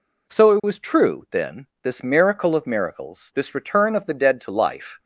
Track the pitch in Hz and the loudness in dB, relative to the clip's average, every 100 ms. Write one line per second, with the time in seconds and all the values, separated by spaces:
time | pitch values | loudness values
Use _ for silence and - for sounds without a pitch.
0 | _ _ _ - 214 202 208 202 - 320 | _ _ _ 4 6 6 0 -4 -2 2
1 | 151 73 - 92 71 78 139 _ 127 - | 2 0 -4 -4 -4 -10 -20 _ -8 -6
2 | 127 147 190 202 175 160 127 110 87 - | 0 2 2 0 -2 -2 -2 -4 -4 -8
3 | 67 87 - - - 135 - 202 214 214 | -16 -16 -8 -8 -6 -10 -2 0 0 -2
4 | 202 139 135 127 - 98 92 71 - - | -6 0 0 0 -4 -2 -2 -4 -18 -20